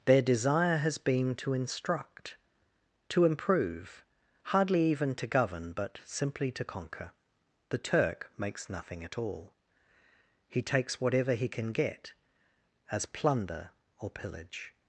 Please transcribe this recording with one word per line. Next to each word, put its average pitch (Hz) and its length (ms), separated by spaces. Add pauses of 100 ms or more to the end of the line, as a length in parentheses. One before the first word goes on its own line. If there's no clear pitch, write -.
Their 135 160
desire 139 560
has 147 200
been 127 380
to 135 180
instruct, - 840 (720)
to 175 160
improve, 143 800 (400)
hardly 190 480
even 139 240
to - 120
govern, 90 460
but 101 320
simply 139 480
to 123 120
conquer.... - 480 (580)
The 127 80
Turk - 600
makes 101 320
nothing 85 340
at - 140
all; 95 340 (960)
he 127 140
takes - 380
whatever 127 340
he 117 140
can 113 240
get, - 420 (760)
as 107 160
plunder 98 640 (300)
or 107 100
pillage. - 640 (160)